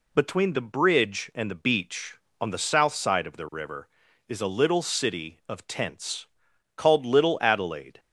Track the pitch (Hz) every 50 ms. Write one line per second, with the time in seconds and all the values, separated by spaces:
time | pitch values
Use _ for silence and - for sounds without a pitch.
0 | _ _ _ 147 143 - - 185 196 190 156 135 120 110 - 131 160 185 175 139
1 | 113 101 98 - - - _ 120 113 101 92 82 _ 127 123 101 87 _ - -
2 | - - - _ _ _ _ _ 98 107 90 87 - - - 151 151 147 - -
3 | - - 95 90 80 80 73 - 80 78 - 78 76 73 76 71 73 _ _ _
4 | _ _ _ _ _ _ 117 101 107 95 95 110 139 160 175 175 165 - - -
5 | - 113 90 87 80 80 - _ _ - 113 - _ - - - 117 87 - _
6 | - - - - - _ _ _ _ _ _ _ _ _ _ - - 156 156 151
7 | 127 120 123 143 151 165 156 - - 113 110 104 95 85 80 73 67 67 _ -
8 | _ _